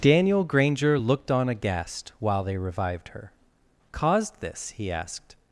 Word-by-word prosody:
Daniel 185 +7 +6
Granger 145 -1 +3
looked 135 +3 0
on 130 -1 +2
aghast 100 -7 -4
while 100 -2 0
they 95 0 -4
revived 90 -1 -5
her. - - -16 0.6
"Caused 210 +7 +1
this?" - - -8
he 105 -4 -6
asked. 85 -1 -8
125 Hz, 140 wpm, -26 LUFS, 95-145 Hz, 0.6 s, Daniel